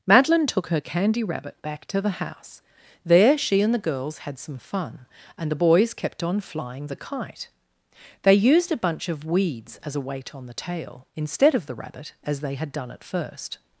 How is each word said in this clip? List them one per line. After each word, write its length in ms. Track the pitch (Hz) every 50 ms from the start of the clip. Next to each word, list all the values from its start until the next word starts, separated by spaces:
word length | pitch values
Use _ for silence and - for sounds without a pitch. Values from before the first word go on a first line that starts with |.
| _
Madeline 400 | - 190 240 277 - 330 330 311
took 200 | 254 - 190 -
her 140 | - 170 151
Candy 420 | _ - - 175 190 214 214 240 226
Rabbit 380 | 185 170 131 131 - _ _
back 240 | - 151 151 - -
to 160 | - - 196
the 100 | 190 208
house. 500 | 180 - 160 151 - - - - - - _ _ _ _ _ _ _ _ _
There 320 | 165 170 180 202 247 302
she 240 | 277 - - 202 196
and 120 | 202 220 240
the 60 | 226
girls 400 | - 165 143 131 131 151 156 -
had 180 | - 151 139
some 200 | - - - 139
fun, 480 | 127 - - - 196 170 120 123 - 123 _ _ - - - -
and 140 | - 160 151
the 40 | 151
boys 380 | 143 175 165 165 180 226 226 -
kept 300 | - - 151 - - 170
on 160 | 170 185 208
flying 480 | - - - 147 123 123 123 135 147
the 80 | 147 -
kite. 540 | - - - 277 262 196 - - - - _ _ _ _ _ _ _ _ _ _ _ - - - _ -
They 100 | 196 196
used 380 | 202 196 247 294 349 349 -
a 60 | -
bunch 320 | 233 - 175 160 143 - -
of 160 | 165 143 147
weeds 540 | 160 165 190 196 175 131 113 110 - - - -
as 120 | 151 131
a 60 | 147
weight 320 | 131 131 139 135 131 - -
on 140 | 135 127
the 60 | 123 120
tail, 540 | - - 175 180 170 127 - - 127 - _ _
instead 400 | 160 151 151 - - 262 311 302
of 100 | 214 143
the 100 | - 120
Rabbit, 380 | 113 - - - - 147 - _ _ _
as 180 | 147 151 139
they 140 | 147 135 139
had 160 | 127 156 143
done 200 | - 151 127 120
at 120 | 117 - -
first. 560 | - - 180 143 - - - - - - _ _ _ _ _